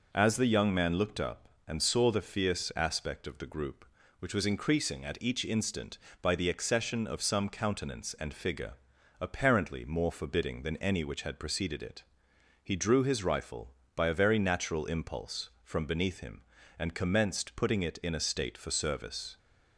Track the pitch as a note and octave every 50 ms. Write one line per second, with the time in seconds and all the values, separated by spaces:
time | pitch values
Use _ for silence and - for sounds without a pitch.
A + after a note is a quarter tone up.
0 | _ _ - F#2 G#2 A2+ A2 B2 B2+ B2 G#2+ G#2 G#2 G#2 F#2+ F#2 F2 E2+ E2+ F2+
1 | G#2 G#2 - - D2+ B1 A1+ - - - _ _ _ - D#2+ D#2 - - - A#2+
2 | A#2+ A#2+ G#2 G#2 - - - G2+ F#2+ F#2 F2 - - - - - E2 D#2+ - -
3 | - D#2+ - - - D#2+ C2 - D#2+ - - D#2 D2 C2+ - - - - _ _
4 | - - _ _ - F#2 - G#2 F#2 G#2 G2+ F#2+ - - D3+ D3 - - C#2+ C2
5 | C#2 C#2+ - - - A#2+ B2 - - - A2 A2 G#2 - - - A1+ - - -
6 | - - - _ - F2+ F2+ E2+ F2+ F2 E2 - - - A#2+ A#2 A2+ - - A#2
7 | A2 C2+ D2 E2 - - G#2+ G2+ G2+ G2 - - A2+ G#2+ G2+ - - C#2 B1+ A1
8 | - - - - D2+ D2+ C#2 - - F#2 D#2 C#2 B1 G#1+ - - _ _ _ _
9 | _ _ _ _ E2+ - - - C#3 C3+ B2 G#2 E2 - C2+ C2 A#1+ C2+ D#2+ E2
10 | E2+ E2+ - - D#2+ C#2+ D2 E2+ D2+ C#2 B1 B1 C2 D#2 D#2 - - G2 G2 F2
11 | D2+ C#2+ C#2 - - D2+ C2+ - - D2+ - - G2+ E2+ D2 C2+ - - - -
12 | - _ _ _ _ _ _ _ _ _ _ _ _ - G2+ F2 - - B2 C3+
13 | C3 C3+ C3+ A2 F#2+ F2 D2+ C#2 - - A#1+ A#1 A1+ - - _ _ _ _ -
14 | E2 E2 E2 D#2+ G2 G#2+ A2 A2 G2 F#2 F2+ F2 - - E2+ D#2 C2 - E2 E2
15 | D#2 - - A#1 A1 - - - - - _ _ _ - - F2 D#2 C#2+ E2 E2
16 | F#2 F#2+ F2 - - A#1 G#1 - _ _ _ - - - - - E2 E2 - -
17 | F#2 F2+ F#2 A2 A2 F#2+ E2+ - - - - - B2 A2 A#2 G2+ F2+ D#2+ - -
18 | - F2 E2 D2+ - - - - C2+ A#1+ - - - - D#2 - - D#2 C#2+ C2+
19 | A1+ G#1+ - - - - - _ _ _ _ _ _ _ _